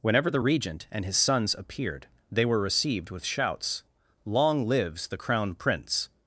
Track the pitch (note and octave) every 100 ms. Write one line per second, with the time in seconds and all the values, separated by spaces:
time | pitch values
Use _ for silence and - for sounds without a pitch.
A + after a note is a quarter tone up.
0 | A2+ A#2+ D#3+ D3 B2 D#3 F#2 D#2+ - G#2+
1 | F#2 F#2+ - C3+ G#2 - G2 - A2+ C#2
2 | - _ _ G#2+ A#2+ A2+ G2 - D3+ G#2
3 | E2 F2+ - - A#2+ - - - _ _
4 | _ _ G#2 A2 D3+ D3+ A2+ C3 F2+ E2
5 | - F#2+ - A#2 G#2 F2 C#3 F2 - -
6 | - _